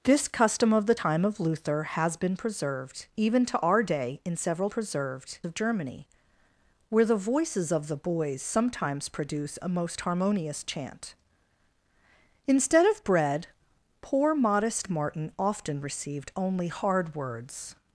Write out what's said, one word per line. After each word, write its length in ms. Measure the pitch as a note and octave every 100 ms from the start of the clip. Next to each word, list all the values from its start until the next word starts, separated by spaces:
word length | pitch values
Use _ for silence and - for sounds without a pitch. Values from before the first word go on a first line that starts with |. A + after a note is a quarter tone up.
This 240 | - C#4+ -
custom 460 | - A3 - A3+
of 140 | A3 G#3
the 80 |
time 320 | A#3 E3 D#3+
of 160 | G3+ G#3
Luther 420 | E3 D#3 - D3+
has 320 | D3+ - E3
been 220 | D#3+ F#3 F#3+
preserved, 720 | A#3 G#3 C#3+ C3 C3 - - -
even 280 | G#3+ B3 B3
to 120 | -
our 240 | E3 G#3
day, 380 | G3 D3+ B2 C#3+
in 120 | F#3 E3+
several 340 | F3+ E3 G3
preserved 680 | A#3 G#3 D3+ C3+ C3 - -
of 80 | E3+
Germany, 540 | E3 A3 A3+ C3+ F#2+ - _ _ _ _ _ _ _ _
where 160 | A3
the 100 | A3
voices 560 | A3 G3 C#4 D#4+ G3 D#3+
of 180 | D#3+ D3
the 80 | D3
boys 440 | F3+ E3 D3+ C3+
sometimes 680 | - A3 B3 - D3 C#3+ -
produce 520 | - D3 D3 D3 -
a 80 | F3
most 320 | F3 E3+ -
harmonious 600 | - F3 G3 G#3 D#3 D3
chant. 500 | - E3+ B2+ - - - _ _ _ _ _ _ _ _ _ _ _ _ -
Instead 400 | C4+ - D#4+ F#4+
of 160 | G#4
bread, 460 | - F3+ D3 D3 - _ _ _ _ _
poor 320 | - C4+ D4
modest 560 | D#4 A3+ G3+ A3 - -
Martin 420 | D#3+ D3 D#3+ D#3 -
often 420 | G3 G#3 - C#3+
received 520 | C#3+ - - C#3+ -
only 340 | - F#3+ F#3 E3+
hard 440 | - G3+ F#3 E3
words. 600 | D3+ C3 A#2 B2 - - - _